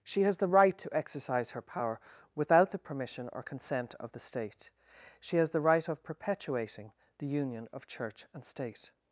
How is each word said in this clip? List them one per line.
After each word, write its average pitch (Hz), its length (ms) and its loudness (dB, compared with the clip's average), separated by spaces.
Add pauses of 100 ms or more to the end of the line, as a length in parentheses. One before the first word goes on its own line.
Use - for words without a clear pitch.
She - 180 0
has 196 160 4
the 196 100 2
right 190 320 8
to - 180 -8
exercise 135 560 -2
her 120 100 -8
power 113 380 -4 (360)
without 165 360 6
the 190 60 -6
permission 131 540 -8
or 127 100 -10
consent 127 580 -6
of 117 120 -10
the 120 80 -12
state. - 500 -8 (500)
She - 160 -2
has 165 140 4
the 160 100 0
right 160 280 4
of 156 160 -6
perpetuating 120 880 -6 (260)
the 147 80 -8
union 135 460 -4
of - 140 -12
church - 460 -8
and 131 120 -14
state. - 480 -10 (200)